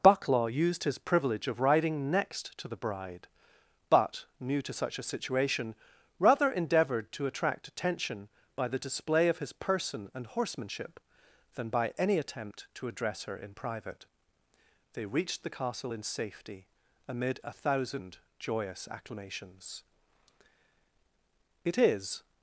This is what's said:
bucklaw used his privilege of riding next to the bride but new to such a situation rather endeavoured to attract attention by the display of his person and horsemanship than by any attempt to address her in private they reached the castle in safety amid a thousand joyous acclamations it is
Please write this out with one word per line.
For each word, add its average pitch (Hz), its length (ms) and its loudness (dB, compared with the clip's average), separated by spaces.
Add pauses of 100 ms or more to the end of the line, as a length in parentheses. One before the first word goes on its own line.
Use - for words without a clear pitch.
bucklaw 131 480 8
used 165 320 0
his 139 140 0
privilege 127 500 0
of 117 120 -4
riding 147 500 4
next - 480 -2
to - 100 -12
the 110 100 -8
bride 95 500 -6 (640)
but - 360 6 (140)
new 135 220 0
to 131 120 -8
such - 240 -4
a 123 60 -8
situation 131 720 -2 (420)
rather 269 320 6
endeavoured 156 640 2
to 139 160 -4
attract - 400 -4
attention 131 600 -4 (260)
by 131 120 0
the 123 120 -2
display 156 480 2
of 165 120 2
his 143 140 -8
person 139 600 -2
and 123 140 -8
horsemanship - 720 -6 (560)
than 113 140 -4
by 117 280 2
any 190 200 2
attempt 117 560 -6
to - 140 -8
address 110 360 -4
her 101 120 -6
in 101 180 -12
private 113 520 -8 (880)
they 110 120 -4
reached 135 380 -2
the - 60 -6
castle 123 440 -4
in 110 120 -4
safety 104 640 -8 (420)
amid 127 360 -2
a - 100 -8
thousand 131 680 -2 (200)
joyous 107 520 -4
acclamations 98 920 -12 (1800)
it - 120 2
is 117 460 4 (200)